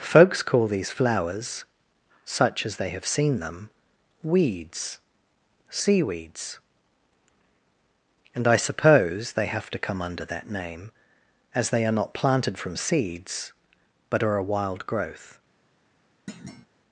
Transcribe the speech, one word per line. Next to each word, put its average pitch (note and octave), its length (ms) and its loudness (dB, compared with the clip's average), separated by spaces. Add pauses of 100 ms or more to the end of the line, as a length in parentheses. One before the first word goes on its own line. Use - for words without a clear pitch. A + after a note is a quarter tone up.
Folks - 420 8
call A#2 240 2
these G2+ 240 -4
flowers, G#2+ 720 -2 (640)
such - 400 0
as G#2+ 100 -6
they F#2+ 140 -6
have F#2 160 -8
seen D3 340 0
them, E2+ 300 -10 (520)
weeds, C#3 800 -2 (720)
seaweeds. G2 880 -2 (1800)
And A#2+ 120 2
I A#2 100 8
suppose A2 760 4
they G#2+ 120 0
have - 260 -6
to G2 80 -8
come F#2+ 220 -4
under F2 240 -6
that E2+ 240 -10
name, F2+ 420 -8 (640)
as A#2+ 140 0
they A2+ 160 2
are A2 80 2
not G#2+ 200 -2
planted C3 440 0
from F2+ 180 -10
seeds, F#2 760 -4 (560)
but A2 120 0
are G#2+ 140 2
a G2 80 -2
wild G2 420 -4
growth. - 540 -8 (1500)